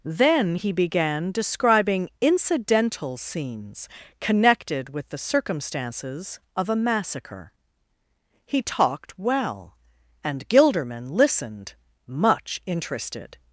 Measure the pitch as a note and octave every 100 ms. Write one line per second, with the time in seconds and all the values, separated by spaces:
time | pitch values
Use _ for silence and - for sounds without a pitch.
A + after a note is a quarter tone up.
0 | - D#3+ D4+ D#4+ F#3+ F3 G#3 F3+ F3 F3
1 | D#3 D3+ F3 F#3+ G#3+ - A#3+ A3 G3+ F#3+
2 | F3+ _ C#4 F4+ - D#4+ G#3+ A3 A3+ -
3 | C#3 B2+ - F3 C3+ A2+ G#2 G#2+ - -
4 | - _ - G#3+ A#3 A#3 - C#3+ C3 C#3+
5 | - D3+ - C#4 - D#3 - C#3+ B2 -
6 | C3+ C#3 F#3+ - _ - F#3 A3+ A3+ A3
7 | F3+ C3 - G2 E2 _ _ _ _ _
8 | _ _ _ _ _ C#4 - - C#3+ C#3+
9 | - - G#3 C4+ G3 G2+ F2 _ _ _
10 | _ _ D3+ C#3 - B3 D4+ F#3+ B2 A#2+
11 | B2 F3 C#4+ - A2+ G#2 G2 - _ _
12 | - C3+ A3 F3 - - - E3+ - B2
13 | - A2+ - - _